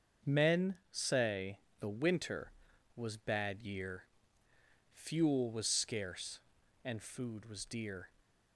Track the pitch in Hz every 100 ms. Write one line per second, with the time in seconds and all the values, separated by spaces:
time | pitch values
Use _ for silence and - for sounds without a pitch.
0 | _ _ - 143 156 170 185 190 _ -
1 | - 135 113 101 95 101 _ _ 107 104
2 | 165 180 - 85 - - - - _ -
3 | 117 107 - 107 101 101 110 98 95 92
4 | - _ _ _ _ _ _ _ _ -
5 | - 156 160 139 120 110 104 - - 113
6 | 95 85 - - _ _ _ _ 131 110
7 | - - 123 107 113 104 - 117 107 95
8 | 92 _ _ _ _